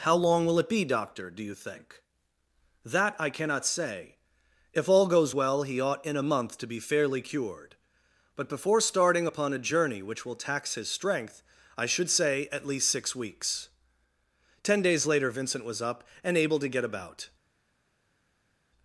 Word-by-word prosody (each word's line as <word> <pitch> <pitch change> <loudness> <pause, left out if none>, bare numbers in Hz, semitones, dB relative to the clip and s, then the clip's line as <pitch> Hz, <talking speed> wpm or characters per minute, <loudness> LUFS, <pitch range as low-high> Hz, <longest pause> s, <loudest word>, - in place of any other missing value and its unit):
"How 165 +1 +5
long 170 -1 +4
will 170 0 +3
it 165 -1 +3
be, 225 -3 +1
doctor, 110 - -3
do 90 +5 -12
you 100 -1 -9
think?" - - -15 0.8
"That - - +1
I - - 0
cannot - - -2
say. - - -3 0.6
If - - -1
all 190 +1 +8
goes 165 -7 +3
well, 135 +1 +1
he 130 -2 -4
ought 140 +2 -2
in 150 - -3
a 140 - -1
month 130 -6 -1
to 125 - -9
be 115 -1 -7
fairly 135 +2 +1
cured; 130 +2 -7 0.6
but - - -6
before 200 +10 +2
starting 180 -6 +4
upon 150 -3 -2
a 130 -3 -4
journey 150 -10 +1
which 110 +5 -9
will 120 -1 -8
tax 140 0 -3
his - - -6
strength, - - -3 0.4
I 115 - -1
should 175 +8 +1
say 145 -5 +3
at 145 0 -6
least 140 -1 +2
six - - 0
weeks." 115 -7 -4 0.9
Ten 205 -1 +3
days 165 -6 +4
later 145 -4 +2
Vincent 130 +1 -4
was 115 -1 -6
up, 120 +1 -5 0.2
and 180 -1 0
able 155 -1 +3
to 140 - -2
get 125 -1 -2
about. 95 -7 -9
140 Hz, 175 wpm, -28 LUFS, 125-165 Hz, 0.9 s, all